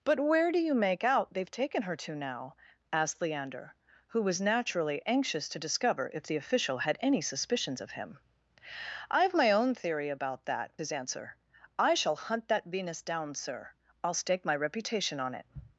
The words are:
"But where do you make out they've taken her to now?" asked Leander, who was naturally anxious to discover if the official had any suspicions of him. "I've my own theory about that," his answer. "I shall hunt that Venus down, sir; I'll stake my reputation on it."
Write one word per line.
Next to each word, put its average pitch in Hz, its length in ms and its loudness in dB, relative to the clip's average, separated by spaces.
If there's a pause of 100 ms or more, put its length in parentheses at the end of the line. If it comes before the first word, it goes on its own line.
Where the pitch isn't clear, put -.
"But 294 160 4
where 320 320 4
do 339 60 2
you 330 160 2
make 196 300 2
out 240 320 2
they've 185 160 -2
taken 277 320 -2
her 180 140 -4
to 156 180 -8
now?" 131 400 -8 (360)
asked 156 300 0
Leander, 143 540 -4 (320)
who 226 160 0
was 190 180 2
naturally 196 640 0
anxious 233 440 0
to - 100 -8
discover 151 520 0
if 151 120 -6
the 151 140 -2
official 139 420 0
had 151 220 0
any 262 200 4
suspicions 139 580 -2
of - 120 -10
him. - 260 -10 (920)
"I've 359 240 4
my 262 160 6
own 233 240 4
theory 151 340 -2
about 135 360 -4
that," 117 300 -4
his 156 160 -6
answer. - 460 -8 (400)
"I 269 160 4
shall 156 240 2
hunt 226 320 -4
that 214 160 2
Venus 175 360 -4
down, 160 340 -4
sir; - 360 -8 (320)
I'll 175 100 0
stake - 300 0
my 151 140 2
reputation 160 600 -2
on 127 160 -2
it." - 120 -12 (340)